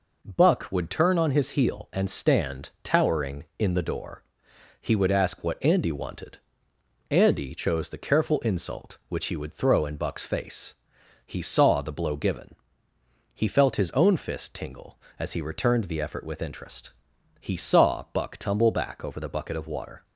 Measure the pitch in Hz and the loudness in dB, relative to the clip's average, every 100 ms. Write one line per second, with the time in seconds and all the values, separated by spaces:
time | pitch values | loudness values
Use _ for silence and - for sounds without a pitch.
0 | _ _ - 95 180 127 - 92 82 - | _ _ -10 6 6 6 0 -2 0 2
1 | 175 180 160 135 131 - 123 - - 95 | 2 4 4 2 2 2 2 0 -6 -2
2 | 95 - - 127 67 69 - _ - 175 | -2 0 2 4 2 -6 -12 _ 0 2
3 | 131 80 69 71 - - 98 90 80 67 | 4 0 -2 -8 -12 -2 0 2 -2 -6
4 | 50 - _ _ _ - - _ - 107 | -8 -14 _ _ _ -20 -20 _ -2 2
5 | 95 98 92 - 85 - 143 185 90 71 | 4 2 2 0 -4 0 2 2 0 -4
6 | 65 - - - _ _ _ _ _ _ | -8 -10 -16 -18 _ _ _ _ _ _
7 | _ 147 208 82 69 - - 82 78 76 | _ 2 4 2 -4 -4 0 0 -2 -10
8 | - 151 147 151 113 90 - 57 - - | 0 2 2 0 0 -2 -4 -8 -10 -20
9 | _ 82 - 82 73 - 135 98 76 73 | _ -4 -4 -4 -6 -2 2 2 2 -2
10 | 76 - - 82 - - - _ _ _ | -6 -6 -6 -6 -4 -10 -10 _ _ _
11 | _ _ _ 92 - - 139 76 73 73 | _ _ _ -6 -2 4 4 4 -2 -4
12 | 80 73 98 82 - - _ _ _ _ | -2 0 -2 -4 -12 -20 _ _ _ _
13 | _ _ _ - 110 - 131 - 90 - | _ _ _ -4 0 4 2 2 0 4
14 | 185 185 - 71 - - 71 64 - _ | 4 2 -2 -6 -8 -8 -10 -10 -16 _
15 | - _ 80 87 76 80 120 120 90 78 | -20 _ -4 -4 -4 -2 0 2 0 -4
16 | 73 - 78 76 78 - - - - _ | -4 -6 -8 -6 -6 -8 -14 -14 -16 _
17 | _ _ _ _ - 90 - 175 98 57 | _ _ _ _ -6 -4 4 6 6 2
18 | - 95 65 - - 104 113 85 65 - | -4 -6 -6 -6 -4 2 2 2 -6 -8
19 | 73 76 76 76 - 80 78 73 52 - | -10 -8 -6 -6 -6 -8 -6 -8 -8 -16
20 | _ | _